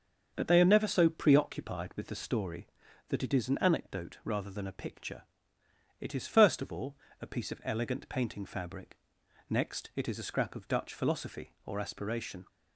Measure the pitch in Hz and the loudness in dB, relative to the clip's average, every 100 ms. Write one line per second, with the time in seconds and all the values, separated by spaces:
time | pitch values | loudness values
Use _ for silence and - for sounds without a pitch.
0 | _ _ _ - - 175 180 202 208 - | _ _ _ -6 4 6 8 6 4 4
1 | 165 - - 139 - - - 90 90 - | 4 4 6 6 6 -8 -6 -6 -6 -6
2 | - - - 117 92 85 - _ _ - | -8 -8 -2 -2 -2 -6 -12 _ _ -20
3 | _ 135 127 135 113 139 185 160 - 92 | _ -4 0 0 2 2 4 2 -2 -10
4 | 90 - - 104 98 98 98 - - - | -10 -10 -4 -4 -4 -6 -8 -8 -12 -10
5 | - 65 _ _ _ _ _ _ _ _ | -12 -12 _ _ _ _ _ _ _ _
6 | - 131 - 220 196 - 101 85 127 - | -8 -6 2 6 6 6 -6 -6 -6 -10
7 | _ _ - 127 - - - 110 117 127 | _ _ -8 -6 -6 -8 -4 -2 -2 -4
8 | - 139 139 104 95 - 87 90 - - | -4 -4 -4 -4 -8 -6 -8 -10 -14 -20
9 | _ _ _ _ _ 110 - - - - | _ _ _ _ _ -2 -2 -8 -8 -6
10 | 120 104 104 - 110 110 - 127 - - | -4 -6 -4 -2 -4 -6 -4 -4 -4 -4
11 | 127 160 120 - - _ - 101 101 - | -2 -2 -6 -10 -14 _ -8 -6 -6 -6
12 | 104 117 - 92 101 _ _ | -4 -4 -6 -12 -14 _ _